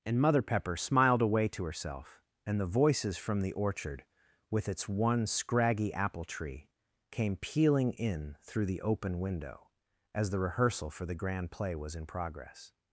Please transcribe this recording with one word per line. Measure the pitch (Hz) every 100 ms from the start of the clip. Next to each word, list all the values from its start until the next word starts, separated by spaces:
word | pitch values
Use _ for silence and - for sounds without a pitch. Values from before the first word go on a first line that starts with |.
And | 107 120
Mother | 147 147
Pepper | - 107 -
smiled | 85 - 131 131 123
away | 113 110 110
to | -
herself, | 85 - 82 67 - - _ _ -
and | 104
the | 92
voices | 110 151 139 107 90
from | - 104
the | 95
orchard, | - 104 95 76 69 - _ _ _ _
with | 107 104
its | 95 -
one | 101 113 120 110
scraggy | - - 120 117 107 104
apple | - 101 85
tree, | 80 - 76 67 - _ _ _ _
came | - 107 95
pealing | - 151 156 143 123
in | - 113 80 73 73
through | - 110 98
the | 92
open | 107 110 98 87
window, | 95 87 71 52 _ _ _ _ _
as | 107 104
the | 95
rehearsal | 92 87 123 - 76
for | -
the | 87
grand | 85 95 95 87
play | - 98
was | 80 76
in | 82 78
progress. | 92 85 73 62 - - _ _